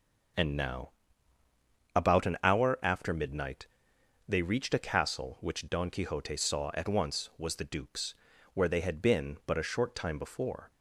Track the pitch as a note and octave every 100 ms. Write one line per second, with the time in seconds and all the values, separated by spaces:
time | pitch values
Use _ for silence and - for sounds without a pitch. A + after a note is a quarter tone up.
0 | _ _ _ - D#2+ C#2+ C2+ B1+ B1 _
1 | _ _ _ _ _ _ _ _ _ F2+
2 | F2 F2+ F#2+ E2+ F#2 G2+ B2+ - F#2 F#2
3 | - E2 D2 D2 C2+ - - _ _ _
4 | _ _ - F#2+ E2+ A#2+ - C3 - F2+
5 | D#2 - C2 - E2+ - D#2 F2 F2+ -
6 | E2+ D2+ - D2 - D2+ D2 - G2+ G2+
7 | D2 - - - D#2+ - D#2 D#2 C#2 -
8 | - - _ - - - F2 F2 F2 D#2
9 | A#2 F#2+ C#2 D2 - D#2+ D#2 - A#2+ -
10 | F2+ D2+ - - B2+ - - _